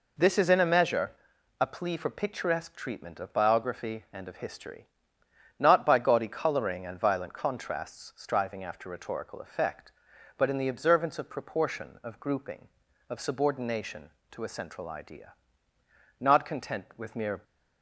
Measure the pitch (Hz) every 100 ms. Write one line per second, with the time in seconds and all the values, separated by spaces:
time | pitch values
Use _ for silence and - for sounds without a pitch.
0 | _ - 175 185 175 185 170 170 170 90
1 | 95 - _ _ _ _ 135 - 175 165
2 | - - 208 - 214 165 - - 135 107
3 | 85 82 92 113 107 113 120 113 113 110
4 | _ 98 92 - 123 - - - - _
5 | _ _ _ _ - _ 143 180 - 127
6 | 120 117 110 - 160 139 104 90 90 90
7 | 107 92 90 - 143 127 - 76 85 -
8 | - - - 107 98 95 90 - 95 87
9 | - 80 76 - - - 127 - - _
10 | _ - - - 135 139 131 123 156 170
11 | 160 - 127 - - 160 156 - 69 -
12 | 117 104 143 139 - - - _ _ _
13 | _ 117 - 131 143 131 120 113 98 -
14 | 73 _ _ - 110 - 85 - 85 78
15 | 76 71 - _ _ _ _ _ _ _
16 | _ _ 131 147 - 143 - 107 - -
17 | 110 120 107 95 _ _ _ _